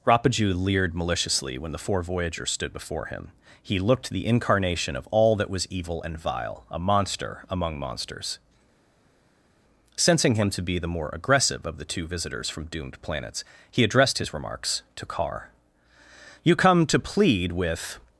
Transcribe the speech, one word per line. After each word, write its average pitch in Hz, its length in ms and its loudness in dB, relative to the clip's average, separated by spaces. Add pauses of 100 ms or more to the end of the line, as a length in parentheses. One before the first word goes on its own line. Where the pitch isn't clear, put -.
Rapaju 107 540 4
leered 95 360 2
maliciously 85 640 -2
when 76 160 -8
the 78 40 -8
four 95 240 -2
voyagers 87 500 -4
stood - 220 -6
before - 320 -8
him. 50 260 -12 (300)
He 101 180 -2
looked 113 300 2
the 95 160 -4
incarnation 98 720 0
of 65 160 -8
all 110 240 6
that 101 140 -2
was 92 200 -4
evil 85 320 -6
and 82 160 -8
vile, 60 540 -6
a 82 80 -6
monster 95 720 0
among 82 280 -4
monsters. - 640 -8 (1600)
Sensing 165 380 4
him 104 160 2
to - 120 -4
be 90 160 -2
the 85 100 -4
more 85 240 -4
aggressive 85 540 0
of 80 100 -6
the 73 80 -10
two 82 240 -6
visitors 78 420 -6
from 78 180 -8
doomed 73 360 -10
planets, 67 420 -8 (260)
he 120 140 4
addressed 131 340 4
his - 140 -6
remarks 62 500 -6 (140)
to - 100 -12
Carr. - 440 -6 (920)
"You 165 140 6
come 175 300 6
to 143 140 2
plead 104 520 2
with 85 480 -4 (200)